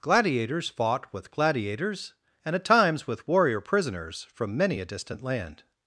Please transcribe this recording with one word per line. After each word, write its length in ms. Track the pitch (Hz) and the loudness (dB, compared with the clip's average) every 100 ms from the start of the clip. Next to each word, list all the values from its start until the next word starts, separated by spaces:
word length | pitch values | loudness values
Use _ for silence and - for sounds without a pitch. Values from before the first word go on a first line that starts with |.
Gladiators 640 | 143 214 208 127 113 165 165 | 4 4 4 0 -2 -4 -6
fought 460 | - 113 127 - | -2 0 0 -4
with 160 | 98 - | -12 -10
gladiators 840 | - 156 135 101 107 196 196 - _ _ _ | 0 0 0 -4 -4 -6 -6 -12 _ _ _
and 100 | 160 | -6
at 80 | 180 | -4
times 420 | 185 233 190 151 | 4 6 6 2
with 220 | - 110 - | -4 -8 0
warrior 340 | 180 160 107 | 4 4 0
prisoners 680 | - 202 156 90 82 82 - | 0 0 0 -6 -10 -12 -16
from 240 | - 107 117 | -6 -4 0
many 240 | 190 113 | 0 -2
a 60 | 90 | -6
distant 360 | 98 - 104 | -10 -10 -10
land. 420 | 127 127 82 - _ _ | -4 -4 -6 -14 _ _